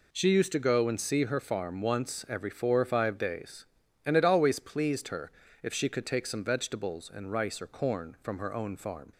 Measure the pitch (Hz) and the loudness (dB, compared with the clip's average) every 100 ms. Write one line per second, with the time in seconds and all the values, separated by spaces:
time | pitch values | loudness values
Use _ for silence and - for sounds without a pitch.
0 | _ - 185 190 190 151 131 120 117 110 | _ 2 4 4 4 0 4 4 4 0
1 | - 147 127 139 - 101 90 92 110 120 | 0 0 2 -2 -2 -4 -2 -2 0 0
2 | 120 - - 107 101 - 123 123 123 120 | -2 -8 -6 -6 -6 -2 2 2 4 2
3 | 113 101 98 85 - - - _ _ _ | 2 0 -4 -4 -10 -18 -20 _ _ _
4 | - 160 170 185 147 123 - 147 151 135 | 2 4 6 6 6 2 -4 -2 0 -2
5 | - 87 - - - - 120 - 139 - | -6 -10 -10 -16 -20 -10 -6 -2 -2 -2
6 | - 127 - 110 98 127 - 113 101 85 | -2 -4 -2 -6 -2 -2 -2 -4 -4 -6
7 | - 101 95 110 107 - 87 - 139 101 | -10 -12 -4 -2 -2 -6 -12 -2 -2 -2
8 | 82 - - 95 98 107 104 95 107 82 | -6 -10 -8 -6 -6 -4 -6 -6 -8 -8
9 | 64 | -12